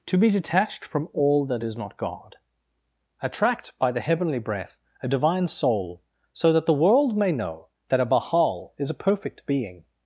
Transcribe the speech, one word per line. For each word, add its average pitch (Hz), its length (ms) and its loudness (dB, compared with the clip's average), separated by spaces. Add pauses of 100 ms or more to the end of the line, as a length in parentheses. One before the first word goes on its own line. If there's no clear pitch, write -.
To 185 100 2
be 214 120 6
detached 196 540 0
from 147 300 -4
all 143 320 2
that 123 180 -4
is 110 140 -4
not 104 200 -10
God, 92 380 -8 (840)
attract - 580 -2
by 127 120 2
the 120 100 -4
Heavenly 160 380 -2
Breath 104 400 -6 (220)
a 131 60 -6
divine 156 400 0
soul; 98 540 -2 (320)
so - 200 2
that 160 120 2
the 165 80 4
world 208 440 4
may 202 140 0
know 92 360 -4 (220)
that 127 100 2
a 127 60 2
Bahal 120 720 0
is 139 120 -4
a 139 60 -6
perfect - 500 -4
being. 98 380 -4 (220)